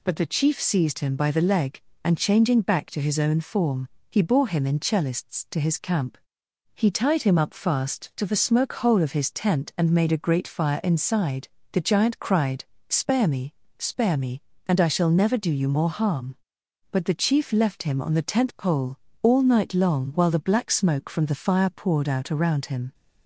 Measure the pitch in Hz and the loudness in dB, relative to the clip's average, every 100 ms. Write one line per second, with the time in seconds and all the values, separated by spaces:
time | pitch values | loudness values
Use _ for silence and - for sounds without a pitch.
0 | - 160 165 - 285 285 - 196 160 - | -4 -4 -4 0 0 0 -2 0 0 -2
1 | 139 135 147 151 180 190 135 - - - | -4 0 0 2 2 0 -2 -6 -20 -6
2 | 170 165 - 208 226 240 196 170 - 151 | -2 0 2 4 4 2 2 0 -2 -4
3 | 143 147 151 160 160 208 165 131 131 - | -2 0 0 0 -2 -2 -2 -2 -8 -14
4 | _ 214 170 254 247 165 135 147 - 208 | _ -2 2 2 2 0 0 -2 0 -2
5 | 139 127 - - - 160 151 - - 170 | -2 -6 -10 -14 -8 -4 -2 -4 -4 -2
6 | 127 - _ _ _ _ _ - 214 - | -4 -10 _ _ _ _ _ 0 0 2
7 | 262 320 214 170 151 - 185 135 139 - | 0 0 2 2 0 -4 -2 -2 -4 -8
8 | - - 185 208 - 233 262 - 240 214 | -14 -8 -4 -2 0 0 0 -2 2 2
9 | 151 151 139 - 214 147 147 - 165 170 | 2 -2 -4 -4 -2 -2 -2 -2 2 2
10 | 160 160 - 165 - - 151 143 185 165 | 2 0 0 -2 -2 -4 -2 0 0 -2
11 | - 220 165 131 - _ - 180 - 202 | 0 -2 -2 -4 -10 _ -4 -4 0 2
12 | 226 - - 185 135 131 - - _ - | 2 -2 0 0 0 -4 -10 -20 _ -4
13 | - 262 190 135 131 _ - _ - - | 0 2 2 0 -6 _ -20 _ -8 -2
14 | 220 143 127 127 _ - - 180 170 - | 0 0 -2 -8 _ -12 0 2 2 2
15 | 170 170 214 240 180 143 135 143 165 160 | 2 4 2 0 -2 0 0 0 0 -2
16 | 214 147 123 - _ _ _ _ _ 190 | -2 -2 -6 -14 _ _ _ _ _ -4
17 | 175 170 - 285 - 214 220 - 156 135 | -2 -4 0 0 2 0 0 -2 -4 -2
18 | 160 160 156 220 254 - 190 147 127 135 | 0 0 0 0 -2 -2 -2 -2 -2 -8
19 | - _ 226 254 262 233 - 180 185 143 | -18 _ 2 4 4 2 2 0 2 0
20 | 131 151 175 160 190 214 - - 180 139 | -2 0 2 2 0 -2 0 -2 0 0
21 | - - 151 143 - 185 190 - 196 156 | -4 -2 -2 0 0 2 0 -2 -2 0
22 | 143 131 - 151 170 147 - 127 127 _ | 0 -4 -4 -2 0 -2 -4 -6 -6 _
23 | _ _ | _ _